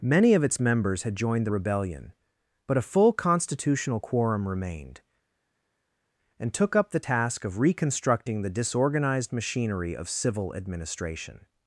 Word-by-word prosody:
Many 185 - +7
of 185 -7 +5
its 140 - +2
members 110 -7 +1
had 110 -3 -4
joined 115 +2 0
the 105 - -2
rebellion, 100 -6 -3 0.6
but 135 - +1
a 130 - +3
full 210 - +5
constitutional 145 - 0
quorum 110 -3 -1
remained, 85 -9 -8 1.4
and 120 +1 -5
took 205 0 +1
up 205 -1 +3
the 165 -3 -1
task 120 -6 -1
of 100 0 -6
reconstructing 130 - +1
the 100 - -4
disorganized 130 +3 0
machinery 105 -7 -3
of 80 - -10
civil 105 -1 -2
administration. 85 -3 -8
115 Hz, 140 wpm, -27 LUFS, 95-140 Hz, 1.4 s, Many